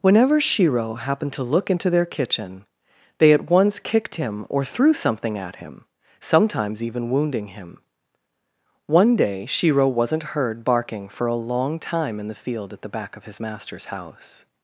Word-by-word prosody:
Whenever 240 Hz, +10 st, +6 dB
Shiro 125 Hz, -, +2 dB
happened 140 Hz, +4 st, -4 dB
to 130 Hz, -, -4 dB
look 155 Hz, +12 st, 0 dB
into 185 Hz, 0 st, +1 dB
their 175 Hz, 0 st, +3 dB
kitchen 110 Hz, -, -3 dB, 0.5 s
they 155 Hz, -1 st, +9 dB
at 150 Hz, +2 st, 0 dB
once 200 Hz, +3 st, +5 dB
kicked 225 Hz, +2 st, -2 dB
him 105 Hz, -10 st, -5 dB
or 140 Hz, -1 st, -1 dB
threw 280 Hz, -, +4 dB
something 110 Hz, -, -2 dB
at 95 Hz, -2 st, -9 dB
him, -, -, -16 dB, 0.3 s
sometimes 110 Hz, -, +1 dB
even 120 Hz, +1 st, -5 dB
wounding 135 Hz, -7 st, -1 dB
him. 90 Hz, -2 st, -15 dB, 1.1 s
One 190 Hz, +10 st, +6 dB
day 100 Hz, -, 0 dB
Shiro 140 Hz, -5 st, +3 dB
wasn't 130 Hz, +5 st, -1 dB
heard 120 Hz, -6 st, -3 dB
barking 120 Hz, -5 st, -1 dB
for 120 Hz, +4 st, -4 dB
a 120 Hz, -, 0 dB
long 125 Hz, +6 st, -3 dB
time 160 Hz, -9 st, -4 dB
in 105 Hz, -, -8 dB
the 110 Hz, -, -7 dB
field 110 Hz, -3 st, -8 dB
at -, -, -16 dB
the -, -, -10 dB
back -, -, -8 dB
of -, -, -18 dB
his -, -, -14 dB
master's 110 Hz, -2 st, -9 dB
house. -, -, -12 dB
130 Hz, 170 wpm, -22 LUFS, 110-165 Hz, 1.1 s, they